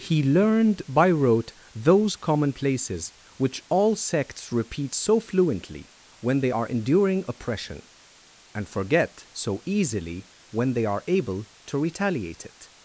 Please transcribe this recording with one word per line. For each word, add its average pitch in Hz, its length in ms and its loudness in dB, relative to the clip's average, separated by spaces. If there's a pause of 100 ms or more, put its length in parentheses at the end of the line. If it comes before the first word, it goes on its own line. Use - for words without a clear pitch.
He 156 220 0
learned 214 640 4
by 156 240 4
rote 123 420 2 (220)
those 185 400 4
commonplaces 139 960 -2 (220)
which - 340 -2
all 202 280 2
sects - 560 -4
repeat 120 420 -4
so 220 240 2
fluently 120 720 -2 (300)
when 131 200 2
they 127 120 2
are 117 160 0
enduring 180 600 2
oppression, - 580 -8 (720)
and 107 140 -6
forget 110 640 -2
so - 320 -6
easily 107 640 -4 (220)
when 120 240 0
they 117 100 0
are 101 240 -2
able 110 380 -2 (220)
to 143 100 -4
retaliate 160 680 -4
it. - 260 -20 (140)